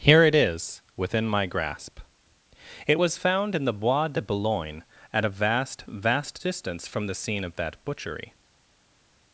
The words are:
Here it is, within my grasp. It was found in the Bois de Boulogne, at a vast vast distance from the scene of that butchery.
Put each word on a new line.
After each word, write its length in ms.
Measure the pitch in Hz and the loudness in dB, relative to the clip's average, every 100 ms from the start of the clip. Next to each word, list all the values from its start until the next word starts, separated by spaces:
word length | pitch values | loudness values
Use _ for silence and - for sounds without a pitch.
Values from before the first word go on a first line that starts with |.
Here 220 | 143 160 | 8 8
it 100 | 160 | 8
is, 480 | 151 107 82 - - _ | 6 2 0 -8 -14 _
within 320 | - 92 113 113 | -6 -2 0 2
my 180 | 104 | 0
grasp. 540 | 95 90 78 73 - - - _ _ _ _ - - - - | 0 -2 -4 -6 -14 -16 -20 _ _ _ _ -20 -20 -8 0
It 140 | 156 | 4
was 180 | 175 - | 2 2
found 380 | 180 190 208 | 0 0 0
in 100 | 185 | 0
the 80 | 135 | 0
Bois 360 | 104 110 135 156 | 0 2 2 0
de 120 | 131 | -4
Boulogne, 640 | 107 101 107 104 78 78 - - - | -2 -2 0 -2 -4 -10 -14 -20 -4
at 140 | 110 | -2
a 140 | 104 98 | -2 0
vast 460 | 104 120 135 - - | 2 2 -2 -10 -12
vast 560 | 104 110 131 139 - | -2 0 0 -2 -6
distance 440 | 180 180 95 87 - | -6 -4 -6 -8 -6
from 200 | 113 104 | -6 -4
the 80 | |
scene 280 | 92 - 101 | -6 -4 -4
of 120 | 90 | -4
that 280 | - 80 - | -4 -6 -6
butchery. 520 | - 143 - 78 - _ _ _ _ _ _ _ _ _ _ | -10 -8 -8 -10 -12 _ _ _ _ _ _ _ _ _ _